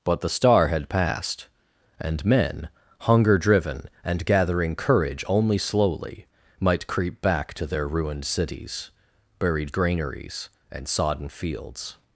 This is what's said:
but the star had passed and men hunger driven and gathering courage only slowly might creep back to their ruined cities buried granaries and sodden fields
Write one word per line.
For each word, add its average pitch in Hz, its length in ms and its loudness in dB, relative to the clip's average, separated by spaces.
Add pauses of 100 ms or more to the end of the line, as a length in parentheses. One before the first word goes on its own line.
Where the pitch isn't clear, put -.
but 85 180 2
the 87 80 -2
star 104 400 6
had 78 200 -2
passed - 580 -2 (520)
and 80 260 -4
men 104 440 0 (320)
hunger 113 360 6
driven 85 480 2 (180)
and 87 220 -2
gathering 87 500 2
courage 76 520 0
only 104 320 2
slowly 85 680 -2 (340)
might 90 280 2
creep 87 340 -4
back 82 340 0
to 80 120 -6
their 76 200 -4
ruined 73 380 -4
cities - 640 -6 (480)
buried 78 340 -2
granaries 87 760 -4 (220)
and 67 160 -10
sodden 73 420 -2
fields - 680 -8 (180)